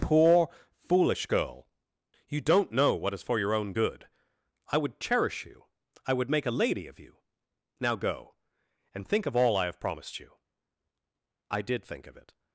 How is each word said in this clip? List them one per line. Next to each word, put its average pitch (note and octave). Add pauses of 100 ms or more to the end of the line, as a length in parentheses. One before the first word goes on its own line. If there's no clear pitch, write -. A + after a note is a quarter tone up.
Poor, E3 (240)
foolish F3
girl! C#2+ (600)
you D3
don't D#3+
know B2+
what F2+
is G2
for A#2
your G2+
own G#2
good. G#2+ (600)
I D3
would D3
cherish -
you. A#1 (400)
I C3
would B2+
make D3+
a B2
lady C#3
of C2+
you. - (640)
Now B2
go, E2+ (580)
and G2+
think G#3
of A#2+
all A#2+
I F#2
have F2
promised D#2+
you." - (1120)
I G#2
did A2+
think C#2
of C2+
it. - (220)